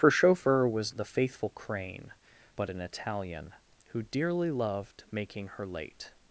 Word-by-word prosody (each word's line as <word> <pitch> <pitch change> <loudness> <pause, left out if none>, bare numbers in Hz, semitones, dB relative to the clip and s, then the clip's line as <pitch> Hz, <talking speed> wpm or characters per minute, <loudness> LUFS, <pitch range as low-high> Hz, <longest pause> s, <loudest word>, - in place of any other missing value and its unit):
Her 150 - +12
chauffeur 135 -7 +7
was 110 -2 -1
the 105 - -3
faithful 125 0 0
Crane, 95 -4 -7 0.4
but 100 -1 -2
an 90 -1 -6
Italian, 90 -2 -6 0.3
who 115 - -4
dearly 170 +8 +1
loved 105 -7 -3
making 105 -1 -5
her 100 +1 -8
late. 85 -5 -9
110 Hz, 145 wpm, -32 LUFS, 100-130 Hz, 0.4 s, Her